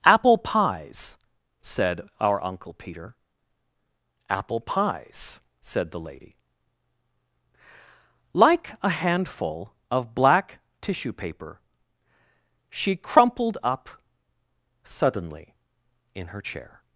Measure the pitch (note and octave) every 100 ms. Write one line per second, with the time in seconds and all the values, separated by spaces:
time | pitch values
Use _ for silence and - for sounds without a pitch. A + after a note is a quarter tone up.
0 | E3 A3 B3+ A3+ - A3 F3 F2 D2 -
1 | - - _ _ _ _ - - F#2 E2+
2 | G2+ _ G#2 G2+ F#2 F#2 F#2 - - E2
3 | F#2 - _ _ _ _ _ _ _ _
4 | _ _ _ G2 - A#2 - F#3+ G3+ D#2+
5 | - - - - _ _ - G#2+ E2+ E2+
6 | D#2+ C2+ - _ _ _ _ _ _ _
7 | _ _ _ _ _ _ - - - -
8 | _ _ _ E3+ B3+ E4+ - - G#3 D#3+
9 | F3 F3 F#3 - E2 D#2 G#2 _ _ B2+
10 | A#2 A#2 C3+ F3 - - _ _ - F3+
11 | B2 - F2+ D#2 D#2+ - _ _ _ _
12 | _ _ _ _ _ _ _ - - F#3+
13 | - - B3 - A3+ G3+ A#2 C3 - -
14 | _ _ _ _ _ _ _ _ - -
15 | C#3 G#2 E2+ D#2 D#2+ _ _ _ _ _
16 | _ F#2+ F2 G2+ - - B1 - _